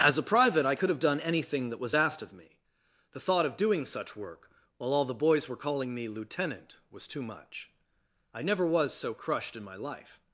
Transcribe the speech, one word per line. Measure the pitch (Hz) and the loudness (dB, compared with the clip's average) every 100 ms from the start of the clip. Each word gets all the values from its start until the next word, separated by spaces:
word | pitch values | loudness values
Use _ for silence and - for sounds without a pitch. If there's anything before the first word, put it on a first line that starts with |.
As | 147 143 | 6 4
a | |
private | - 226 254 160 | 4 6 6 4
I | 135 | 2
could | 139 190 | 2 0
have | 151 | 2
done | 151 143 | 2 2
anything | 165 165 - 143 123 | 0 -2 0 -4 -2
that | 113 | -4
was | 123 | 0
asked | 147 156 - | 2 2 0
of | 101 | -8
me, | 92 82 _ _ _ _ _ _ | -14 -20 _ _ _ _ _ _
the | 139 | -6
thought | - 185 151 | 2 2 2
of | 117 | 2
doing | 214 185 | 2 2
such | 127 110 98 | 0 -6 -8
work, | 104 95 82 - _ _ _ | -8 -10 -12 -20 _ _ _
while | 123 | 0
all | 143 | 2
the | 131 117 | 2 2
boys | 156 156 135 | 4 4 2
were | 120 | -6
calling | 147 143 127 | -4 -2 -2
me | 120 117 | -4 -4
"Lieutenant," | 107 107 - 180 107 - - _ | -6 -6 -4 -4 -6 -12 -20 _
was | 101 - | -16 -10
too | 151 | -8
much. | 117 87 - - - _ _ _ _ _ _ | -8 -10 -14 -16 -16 _ _ _ _ _ _
I | 113 | -6
never | 156 196 175 | -2 0 2
was | 165 143 | 4 2
so | - 131 | 0 -4
crushed | 107 - 131 - | -6 -2 -2 -4
in | 113 | -10
my | 101 95 | -12 -10
life. | 135 104 - - _ | -10 -10 -16 -20 _